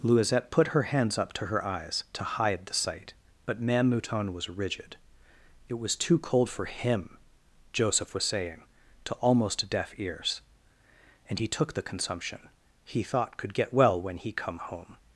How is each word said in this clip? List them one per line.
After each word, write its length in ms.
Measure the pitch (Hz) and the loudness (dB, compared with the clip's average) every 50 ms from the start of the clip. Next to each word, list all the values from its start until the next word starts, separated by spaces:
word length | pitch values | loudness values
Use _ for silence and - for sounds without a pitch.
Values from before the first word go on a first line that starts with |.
| - | 6
Louisette 460 | 117 120 117 107 - 127 123 - - | 6 6 6 6 4 2 2 0 4
put 200 | - - 160 - | 4 4 4 6
her 140 | - 151 120 | 4 0 2
hands 340 | - - 139 120 107 - | 2 2 2 2 2 0
up 140 | 110 98 - - | -2 -4 -4 -4
to 120 | - 107 | -8 -4
her 160 | 90 110 101 87 | -2 -2 -2 -2
eyes 400 | 101 95 85 80 80 - - - _ - | -2 -6 -6 -6 -6 -6 -6 -6 _ -10
to 100 | - 101 | -8 -6
hide 420 | - - - 113 107 98 90 92 | -6 -2 0 2 2 2 0 -4
the 80 | - - | -6 -4
sight, 400 | - - 92 82 - - - - - _ - _ _ _ | -2 -2 -2 -6 -8 -14 -18 -20 -20 _ -20 _ _ _
but 160 | - 113 113 | -6 -4 -2
Ma'am 280 | 117 117 120 123 127 127 | 0 2 4 4 4 4
Mouton 440 | 123 117 - - 117 107 104 98 90 | 4 2 -2 -2 -4 -4 -4 -4 -6
was 160 | 87 85 - | -8 -8 -8
rigid. 480 | 87 98 101 90 - - - - - - - - - - - - - - - - - - - - | -4 -4 -4 -4 -4 -8 -10 -18 -20 -20 -20 -20 -20 -20 -20 -20 -20 -20 -20 -20 -20 -20 -10 -8
"It 60 | 123 | -8
was 200 | 117 113 104 - | -6 -4 -4 -4
too 220 | - - - 170 | -4 4 4 4
cold 320 | 156 - - - 123 123 113 | 4 4 4 4 4 4 4
for 160 | - - 95 | 0 -6 -6
him," 540 | - - - - 123 120 101 80 - - - - - - _ _ _ _ - - - | -6 -8 -4 0 0 0 0 -2 -8 -18 -20 -20 -20 -20 _ _ _ _ -20 -20 -8
Joseph 420 | - - 113 104 - - - - - | -2 0 2 2 2 0 -2 -2 -6
was 100 | 95 - | -4 -2
saying 400 | - - 101 90 85 80 - - _ _ _ _ _ - - - | -2 -2 -2 -4 -6 -8 -14 -20 _ _ _ _ _ -20 -14 -10
to 80 | - - | -10 -6
almost 540 | - - 123 127 120 110 95 - - - 95 | 2 4 6 6 6 4 2 0 -4 -4 -2
deaf 240 | - 98 90 - - | -2 -2 -2 -4 -8
ears, 440 | - 104 90 80 80 - - - - - _ - _ _ _ _ _ _ - _ _ - - - _ _ - | -8 -8 -8 -8 -4 -4 -4 -4 -4 -10 _ -20 _ _ _ _ _ _ -20 _ _ -20 -20 -20 _ _ -6
"and 100 | 104 104 | -4 -2
he 80 | 113 | -2
took 260 | 107 - - 160 - - | -4 0 0 0 0 0
the 80 | - | -8
consumption. 680 | - - - 92 - - 92 85 - - - - - - _ _ _ _ _ _ _ | -6 -6 -6 -6 -4 -4 -4 -6 -6 -10 -10 -12 -20 -20 _ _ _ _ _ _ _
He 200 | - - 120 101 | -4 -4 -4 -2
thought 340 | - - 127 117 - - | 0 0 0 0 0 -6
could 160 | - - 104 101 | -10 -10 -4 -2
get 200 | - 110 - - | -2 -2 2 4
well 280 | 131 131 113 92 87 | 6 6 6 6 2
when 160 | 90 95 90 | -4 -6 -8
he 140 | 90 - 113 | -8 -10 -8
come 260 | 101 - - - 87 | -8 -6 -6 -6 -8
home. 400 | 85 - - 92 85 90 - - - _ _ _ | -8 -10 -10 -10 -12 -12 -16 -20 -20 _ _ _